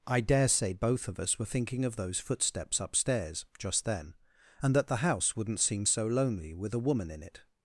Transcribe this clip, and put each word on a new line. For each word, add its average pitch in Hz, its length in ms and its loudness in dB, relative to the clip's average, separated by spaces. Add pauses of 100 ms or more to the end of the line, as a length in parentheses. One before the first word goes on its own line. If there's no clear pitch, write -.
I 123 120 4
dare 135 280 6
say 101 260 2
both 113 340 0
of 92 120 -6
us 85 180 0
were 110 80 -2
thinking 127 400 -2
of 117 100 -2
those 92 240 -4
footsteps - 600 -2
upstairs, 95 680 -2 (140)
just - 260 -2
then, 85 300 -4 (460)
and 135 120 4
that 139 140 4
the 127 100 0
house 131 400 0
wouldn't 110 240 -4
seem 104 280 0
so 110 200 0
lonely 113 460 0
with 101 220 -6
a 120 40 0
woman 117 300 0
in 78 140 -10
it. - 220 -18 (200)